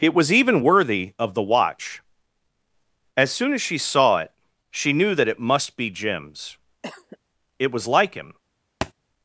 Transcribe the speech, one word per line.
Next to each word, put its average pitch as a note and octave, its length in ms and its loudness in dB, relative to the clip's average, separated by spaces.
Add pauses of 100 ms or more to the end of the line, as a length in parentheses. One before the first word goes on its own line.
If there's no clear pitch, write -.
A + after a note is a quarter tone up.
It D#3 140 2
was E3 180 4
even A#3 320 2
worthy A#2+ 560 2
of G#2+ 140 -4
The A2+ 80 -2
Watch. G2+ 580 0 (1160)
As C3+ 120 2
soon C4+ 220 -4
as B3+ 100 -4
she E3 160 -6
saw B2+ 400 2
it D#2+ 140 -8 (400)
she C#3+ 220 -2
knew F#3 220 0
that B2 120 2
it A2 120 -6
must C3 360 -2
be A#2 140 -6
Jim's. F2 680 -10 (1000)
It C3 140 -2
was A2+ 160 -6
like F3+ 280 2
him. D#2 180 -16 (920)